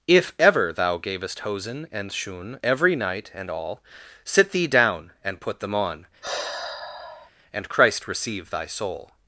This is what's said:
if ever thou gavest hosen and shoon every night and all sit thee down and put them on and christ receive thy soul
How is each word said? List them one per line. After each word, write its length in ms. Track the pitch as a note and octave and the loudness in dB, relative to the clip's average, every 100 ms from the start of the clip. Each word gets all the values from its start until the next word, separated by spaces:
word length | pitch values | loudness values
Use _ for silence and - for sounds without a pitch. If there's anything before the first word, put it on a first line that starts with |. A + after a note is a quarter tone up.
| - | 6
if 260 | F3+ - - | 6 6 6
ever 340 | F3 E3 F2+ | 6 6 0
thou 240 | E2 F2+ F2 | 2 0 0
gavest 420 | G2 F#2+ F#2 - | -4 -6 -8 -6
hosen 480 | G#2+ G2 G2+ C3 D#3 | -6 -6 -6 -10 -8
and 200 | G#2+ G2+ | -8 -8
shoon 480 | - - F#2 F#2+ C3 | -8 -8 -10 -12 -4
every 320 | A#2+ C3 F3+ | 0 4 2
night 360 | D#3 G2 F#2+ - | 2 -2 -4 -8
and 180 | F#2 F#2 | -12 -8
all 300 | E2 E2 - _ - - - | -6 -6 -10 _ -20 -20 -18
sit 280 | - - G3 | 0 2 4
thee 160 | F#3 E3 | 2 4
down 440 | B2+ A#2 E2+ E2+ _ | 6 6 2 -10 _
and 180 | G2 F#2+ | -8 -6
put 180 | - - | -6 -6
them 160 | G2+ | -2
on 320 | G#2 F#2+ D#2 - _ - - - - - - - - - - - _ _ | 0 0 -4 -14 _ -8 -6 -6 -8 -10 -10 -12 -14 -16 -18 -20 _ _
and 160 | G#2 - | -10 -4
christ 380 | - A#2+ - - | 4 4 4 -6
receive 440 | F2+ - G2+ E2 | -6 -6 -8 -6
thy 160 | E2 D#2+ | -6 -6
soul 440 | - G2+ E2 - _ | -6 -6 -6 -12 _